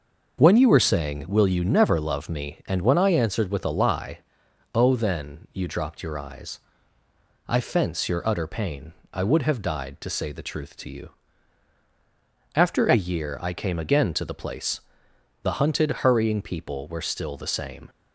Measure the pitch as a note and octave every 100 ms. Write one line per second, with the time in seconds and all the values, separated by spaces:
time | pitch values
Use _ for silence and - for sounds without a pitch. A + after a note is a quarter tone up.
0 | _ _ _ - D3+ A3 B3+ C#3 - F#2
1 | D2 D2 E2+ G#2 G2 F2+ F2+ F#3+ E3+ E2+
2 | D2+ C#2+ - D#2 C#2+ - - F#2+ F#2+ D#3
3 | G3 E3 A2 - G2 G2 D#2 D#2+ A#2 D#2+
4 | B1 D#2+ _ _ _ _ _ A2+ B2+ B2
5 | A2 E2 D2 D2 - F#2 F2+ F2 D#2 -
6 | E2 D2 C#2+ C2 D2+ - _ _ _ _
7 | _ _ _ _ - B2 - F3 G#2+ D#2+
8 | - E2+ A2 G2 D#2+ - G2 C#2+ D2+ -
9 | _ - G2 D#3 B2+ B2+ F2+ D2+ C2+ C#2
10 | - - D2+ C#2+ - D#2 C#2 - - C#2
11 | - _ _ _ _ _ _ _ _ _
12 | _ _ _ _ _ - F3 - A3 B2
13 | F2 F2 D2 C#2+ F2+ F2+ G2+ E2 D#2+ C#3+
14 | G#2+ D#2 C#2+ - - C2 - - _ _
15 | _ _ _ _ F#2 F#2+ D3 D3+ D#3 C3+
16 | C3 A#2+ A2 G#2+ - E2 - C#2 D2+ E2
17 | - - D#2+ C#2 D2 - C#2+ C#2 C#2 _
18 | _